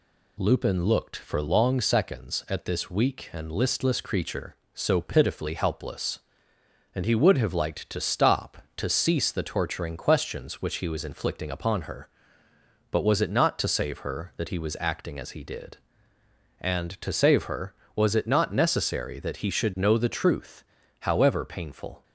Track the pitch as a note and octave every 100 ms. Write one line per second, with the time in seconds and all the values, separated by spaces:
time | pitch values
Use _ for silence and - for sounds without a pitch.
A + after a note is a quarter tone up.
0 | _ _ _ - G2 B2 A2+ F#2 F2+ G#2+
1 | - - - D#2 D2+ F#2+ B2+ C3 - A2+
2 | - B1 B1+ - - F#2+ - F2 - F2+
3 | C3 - - E2 D#2+ E2+ B2+ - C3 B2
4 | - G2 E2 - - _ _ - - F#2
5 | - D#3 A#2+ - D2+ E2 F#2 - B1+ A#1
6 | - - _ _ _ _ _ _ _ G2
7 | F#2+ A2+ D#3+ D3+ G#2 F2+ D#2 - - -
8 | - - C3+ F#2+ - - _ - F#2 -
9 | - E3 - - - G2+ F2 - E2 E2
10 | - D3+ - D2 C2 - F2+ - F2 D#2+
11 | D#2 - F2+ - F2+ - A#2 G#2 E2 -
12 | - _ _ _ _ _ _ _ _ F2
13 | F#2+ G2+ F2+ G#2+ D#3 - G2 - D2+ C#2+
14 | D2 C#2 F2 - E2+ F2 D#2 - E2+ D#2+
15 | - C#2+ B1+ D#2+ D2 B1 - - _ _
16 | _ _ _ _ _ _ F#2 F2+ F2 F2+
17 | - - D3 C#3 - C#2 F#2+ _ _ -
18 | G#2+ G#2+ A2 C#3 D3+ G#2 E3 - - C#2+
19 | B1 C2+ E2+ D2+ G#2 - A2 F#2+ G2 A2+
20 | A#2 - F#3 F#2 - - _ _ _ _
21 | - E2+ C3+ F#2+ C2+ - D#2+ - - -
22 | _